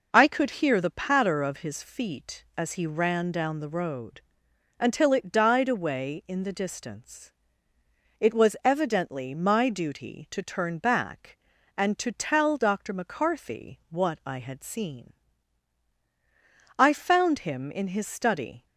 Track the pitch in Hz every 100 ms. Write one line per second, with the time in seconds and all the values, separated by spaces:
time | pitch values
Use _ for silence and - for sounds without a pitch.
0 | _ 214 294 - 269 - 294 214 170 -
1 | - 277 208 151 139 139 160 - - -
2 | 226 135 - - _ - 165 - 165 151
3 | 175 175 175 170 160 156 147 165 175 135
4 | 113 - _ _ _ _ _ _ 247 -
5 | 302 262 180 220 214 247 262 226 165 131
6 | 135 156 - 185 190 185 185 - 123 104
7 | - - - _ _ _ _ _ _ _
8 | _ _ 214 220 220 - 240 277 294 202
9 | 170 139 131 147 185 214 254 190 160 135
10 | 110 - 151 - 175 - 170 165 240 226
11 | 95 - - - _ _ _ - 202 202
12 | 247 - - 302 302 294 214 202 - 190
13 | 180 - 320 311 - 113 - 131 _ 160
14 | 185 156 139 131 123 131 - - 190 127
15 | - _ _ _ _ _ _ _ _ _
16 | _ _ _ _ _ _ _ - 277 294
17 | - 359 359 285 170 131 139 - 196 190
18 | 202 - 240 160 120 120 _